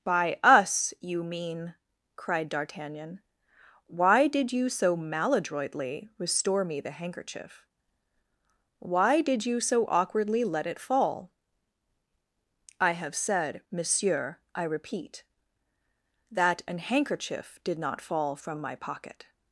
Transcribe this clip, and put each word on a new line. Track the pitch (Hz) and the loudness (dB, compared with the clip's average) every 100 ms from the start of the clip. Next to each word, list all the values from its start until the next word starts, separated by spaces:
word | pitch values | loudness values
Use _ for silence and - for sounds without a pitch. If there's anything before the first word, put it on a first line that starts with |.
"By | - 175 170 - | 2 2 2 4
us, | - 254 185 - - - | 10 10 8 -2 -4 -6
you | 180 175 | -6 -4
mean!" | 170 170 170 165 170 - _ _ _ | -4 -6 -6 -6 -10 -14 _ _ _
cried | - - 170 151 | -12 -2 -2 -2
D'Artagnan. | 151 151 - 147 151 160 185 _ _ _ _ - - _ | -4 -4 -8 -10 -10 -10 -14 _ _ _ _ -20 -20 _
"Why | 175 180 226 302 | 2 6 8 6
did | 285 247 | 2 0
you | 247 254 | 0 0
so | - 185 | 2 2
maladroitly | 170 160 160 196 254 151 147 139 143 131 143 208 _ | 2 -2 -2 2 0 0 -6 -6 -4 -6 -6 -12 _
restore | 170 - 202 196 | -2 0 2 0
me | 180 143 | 0 -4
the | - | -6
handkerchief?" | 147 175 175 - - - - _ _ _ _ _ _ _ _ _ _ _ _ | -8 -10 -10 -12 -12 -14 -20 _ _ _ _ _ _ _ _ _ _ _ _
"Why | 180 175 208 311 | -2 4 4 4
did | 311 254 | 4 0
you | 240 240 | 0 -2
so | - 240 226 | 2 0 2
awkwardly | 170 185 220 208 226 | 2 2 0 0 0
let | 226 156 156 | 0 -2 -4
it | - | -10
fall?" | - 269 180 - 180 _ _ _ _ _ _ _ _ _ _ _ _ _ - _ | -2 2 2 -2 -14 _ _ _ _ _ _ _ _ _ _ _ _ _ -20 _
"I | 180 | 0
have | 170 151 | 0 -6
said, | - - 190 151 - _ | -6 0 0 0 -6 _
monsieur, | 175 165 - 196 151 131 156 _ | -6 -2 0 2 0 -2 -10 _
I | - | -6
repeat, | 170 156 - 202 147 - _ _ _ _ _ _ _ _ _ _ _ | -4 -4 -6 -10 -10 -18 _ _ _ _ _ _ _ _ _ _ _
that | 220 180 175 - | 2 2 2 -6
an | 180 | -8
handkerchief | - 262 285 180 - - - - | 0 0 0 -4 -4 -8 -10 -10
did | - 160 | -6 -4
not | 151 - | -4 -6
fall | - 160 147 | -4 -2 -2
from | 143 - 151 | -4 -8 -8
my | 139 | -8
pocket." | 127 - 143 - - - _ _ | -10 -10 -10 -14 -18 -20 _ _